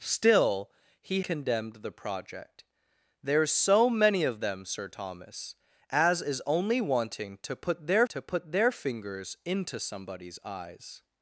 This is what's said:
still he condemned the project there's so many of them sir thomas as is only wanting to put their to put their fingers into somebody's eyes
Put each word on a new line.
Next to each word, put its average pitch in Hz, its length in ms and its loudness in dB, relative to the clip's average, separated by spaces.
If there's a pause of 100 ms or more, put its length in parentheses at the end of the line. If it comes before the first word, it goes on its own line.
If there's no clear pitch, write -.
still 127 680 4 (280)
he 190 240 -2
condemned 120 540 -2
the 107 160 -10
project - 720 -8 (580)
there's 147 300 2
so 226 380 6
many 214 340 4
of 113 160 0
them 98 240 -4
sir 98 240 -6
thomas 92 680 -10 (360)
as 170 320 4
is 131 240 -4
only 196 340 2
wanting 113 580 -2
to - 180 -8
put 156 320 -4
their 208 180 4
to 185 180 -4
put 156 320 -6
their 214 180 2
fingers 101 760 -6
into 180 360 -4
somebody's 92 640 -10
eyes 90 580 -12 (200)